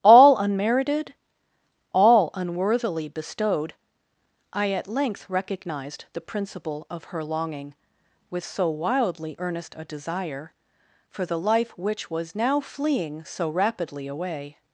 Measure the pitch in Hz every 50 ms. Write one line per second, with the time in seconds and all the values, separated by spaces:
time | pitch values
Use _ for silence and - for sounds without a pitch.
0 | - 202 226 247 269 285 262 - 202 202 202 196 202 220 240 262 262 254 294 302
1 | 302 - - _ _ _ _ _ _ _ _ _ _ _ _ _ _ _ - 185
2 | 196 226 240 220 170 147 - 185 185 180 175 175 185 202 226 247 240 208 165 165
3 | 156 147 - 160 151 - - - 214 214 190 151 151 165 - _ _ _ _ _
4 | _ _ _ _ _ _ _ _ _ _ - 202 208 202 196 190 - 190 220 269
5 | 285 247 202 - - - 185 185 196 - 196 180 - 175 156 143 135 143 - -
6 | - _ _ 165 - - - 208 202 - - 180 _ 160 147 151 160 _ 180 165
7 | - - - 165 156 151 160 160 165 160 156 143 139 143 143 _ _ _ _ _
8 | _ _ _ _ _ _ 175 180 175 - - - 185 165 156 156 160 190 247 269
9 | 247 190 165 - 160 160 147 - 180 180 170 170 165 - - - 160 - 151 147
10 | 147 - 170 190 190 160 139 135 151 160 _ _ _ _ _ _ _ _ _ _
11 | _ _ - - 185 165 170 165 175 208 220 233 233 233 - - 175 208 214 -
12 | - - 165 165 170 160 - 208 226 254 277 294 269 - - - 277 311 294 226
13 | 170 151 147 156 160 - - - 175 156 156 175 196 226 226 - 175 - 143 143
14 | 139 139 139 151 180 185 165 143 143 143 143 _ _ _